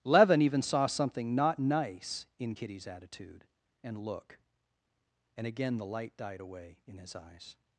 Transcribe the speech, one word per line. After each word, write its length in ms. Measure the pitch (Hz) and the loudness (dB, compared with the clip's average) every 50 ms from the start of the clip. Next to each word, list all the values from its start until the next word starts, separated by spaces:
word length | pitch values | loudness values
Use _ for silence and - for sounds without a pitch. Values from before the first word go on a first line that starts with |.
| _ | _
Levin 380 | 127 151 185 214 190 175 151 | 6 8 10 10 10 10 6
even 200 | 151 143 139 139 | 6 6 4 2
saw 260 | 131 - - 139 139 | 0 0 0 2 2
something 480 | 131 - - 147 127 - 127 117 117 120 | 0 2 0 -2 0 0 -4 -4 -2 0
not 260 | 131 143 160 160 - | 2 2 2 2 0
nice 640 | 135 135 147 160 147 107 92 92 - - - - - _ _ | 0 0 0 0 -2 -4 -8 -12 -12 -12 -12 -12 -12 _ _
in 180 | _ 127 117 | _ -6 -6
Kitty's 340 | 107 - 120 104 98 95 92 | -6 -8 -8 -10 -10 -12 -12
attitude 580 | 101 90 90 90 90 - - 98 85 87 82 - _ _ _ _ _ _ _ | -14 -14 -14 -16 -18 -16 -16 -16 -16 -18 -20 -20 _ _ _ _ _ _ _
and 140 | - 120 110 | -12 -10 -10
look. 420 | 104 107 107 101 85 _ - - _ _ _ _ _ _ _ _ _ _ _ _ _ _ _ _ _ _ _ _ | -8 -6 -8 -8 -8 _ -16 -20 _ _ _ _ _ _ _ _ _ _ _ _ _ _ _ _ _ _ _ _
And 100 | - 113 | -10 -10
again 300 | 117 113 123 131 127 123 | -8 -4 -4 -4 -2 -2
the 80 | 110 104 | -4 -4
light 300 | 98 107 113 117 110 _ | -6 -6 -8 -8 -10 _
died 240 | - 117 101 98 92 | -12 -12 -12 -10 -12
away 400 | 95 92 92 90 85 85 82 _ _ | -14 -14 -14 -14 -16 -18 -20 _ _
in 120 | - 98 92 | -20 -18 -16
his 160 | 90 87 - | -16 -16 -16
eyes. 420 | 90 82 82 85 85 - - - _ _ _ _ | -16 -16 -18 -20 -20 -20 -20 -20 _ _ _ _